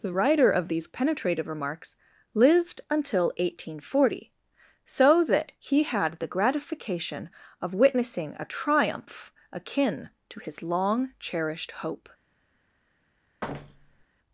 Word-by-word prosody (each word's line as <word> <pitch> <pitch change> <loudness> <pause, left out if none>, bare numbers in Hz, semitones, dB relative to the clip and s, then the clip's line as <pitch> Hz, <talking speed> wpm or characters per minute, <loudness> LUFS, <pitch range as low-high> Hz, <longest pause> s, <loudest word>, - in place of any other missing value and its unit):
The 190 -3 -5
writer 270 - +5
of 180 -2 0
these 165 -1 -3
penetrative 220 - -1
remarks 155 0 -6 0.4
lived 330 +10 +5
until 280 - +2
eighteen 165 -3 -4
forty, 270 - 0 0.5
so 305 +6 +6
that - - +1
he 285 +1 +2
had 170 - -2
the 165 - -4
gratification 240 - -2 0.3
of 180 +1 -6
witnessing 240 - +3
a 155 - -7
triumph 295 0 -1 0.2
akin 280 -1 -2 0.2
to - - -13
his 155 -2 -8
long 200 +10 -1
cherished 160 -1 -4
hope. - - -8
200 Hz, 110 wpm, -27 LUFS, -, 0.5 s, so